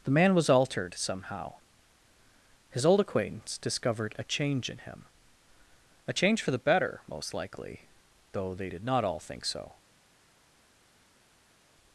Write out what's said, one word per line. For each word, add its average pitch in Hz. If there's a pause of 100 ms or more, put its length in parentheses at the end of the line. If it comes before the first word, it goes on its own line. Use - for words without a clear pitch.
The -
man 175
was 170
altered 127
somehow. 95 (1160)
His 123
old 190
acquaintance -
discovered 113
a 110
change 143
in -
him: - (1000)
a 131
change 208
for -
the 131
better, 147
most 76
likely, 82 (500)
though 92
they 92
did 90
not 127
all 85
think 64
so. - (2250)